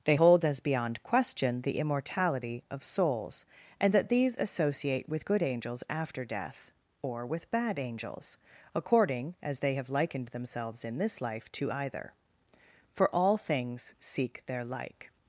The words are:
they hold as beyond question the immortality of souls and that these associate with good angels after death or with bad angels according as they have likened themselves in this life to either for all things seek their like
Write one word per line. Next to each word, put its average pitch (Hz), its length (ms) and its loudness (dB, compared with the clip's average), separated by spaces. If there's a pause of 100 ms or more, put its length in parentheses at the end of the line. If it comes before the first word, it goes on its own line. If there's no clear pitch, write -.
they 151 100 6
hold 165 320 8
as 143 160 0
beyond 120 420 0
question 127 600 0
the - 160 -2
immortality 139 920 -2
of 135 120 -8
souls 127 640 0 (360)
and 196 120 6
that - 160 4
these 247 280 4
associate 147 720 0
with 151 180 -4
good 202 160 2
angels 123 480 -2
after 151 360 -4
death 101 460 -8 (300)
or 120 240 -4
with 156 260 -6
bad 233 280 0
angels 117 580 -6 (380)
according 165 680 2
as 139 180 -6
they 139 160 0
have 131 140 -6
likened 135 400 -2
themselves 120 560 -8
in 117 120 -6
this 208 240 -2
life 113 320 -6
to 131 180 -2
either 135 440 -6 (800)
for - 200 4
all 190 240 4
things 123 600 -4
seek - 480 -4
their 123 180 -6
like 123 460 -10 (180)